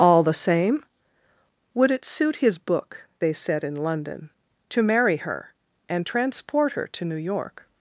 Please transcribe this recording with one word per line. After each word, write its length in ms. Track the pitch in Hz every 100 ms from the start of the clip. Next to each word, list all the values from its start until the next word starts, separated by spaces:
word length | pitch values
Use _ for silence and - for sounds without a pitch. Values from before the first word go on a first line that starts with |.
All 220 | 175 170
the 100 | 160
same 500 | 160 - 170 190 294 - _ _ _ _ _ _ _ _
would 160 | 240 262
it 140 | 262
suit 320 | - - 311 294
his 200 | 247 170
book, 480 | - 175 - - - _
they 120 | 160
said 320 | 156 - 151
in 140 | 147 147
London, 520 | 160 156 147 - 156 _ _ _ _
to 160 | 240
marry 320 | 214 226 247 151
her 380 | 165 80 - _ _ _ _
and 180 | 175 175
transport 680 | 240 262 - - 294 294
her 140 | - -
to 180 | - 170
New 160 | 160
York? 440 | 165 202 - - _ _